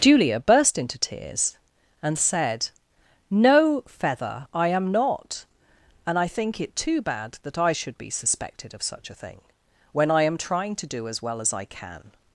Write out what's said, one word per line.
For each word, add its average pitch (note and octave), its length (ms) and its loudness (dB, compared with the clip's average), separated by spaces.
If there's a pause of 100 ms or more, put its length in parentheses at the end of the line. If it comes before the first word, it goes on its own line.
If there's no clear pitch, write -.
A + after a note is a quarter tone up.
Julia F#3+ 380 6
burst A#3+ 400 4
into B2 180 -8
tears, - 560 -6 (480)
and D3+ 160 -2
said: B2+ 520 -2 (600)
"No, C#4 560 6
feather, B2 640 -6
I E3+ 180 0
am F#3 220 0
not; - 540 -2 (640)
and E3+ 100 0
I F3 100 2
think A3 320 -4
it - 160 -6
too D#4 280 -2
bad A#2 400 -6
that C#3+ 160 -8
I E3+ 120 4
should - 280 -6
be A2 120 -16
suspected - 640 -6
of - 80 -14
such - 280 -10
a - 40 -16
thing, - 300 -16 (520)
when D3+ 180 2
I D#3 120 4
am D#3 120 2
trying F#3+ 400 -4
to E3+ 100 -8
do A#2 220 -6
as A2+ 140 -8
well A#2 180 -6
as A2 140 -2
I G2 100 -6
can." F#2 480 -16 (220)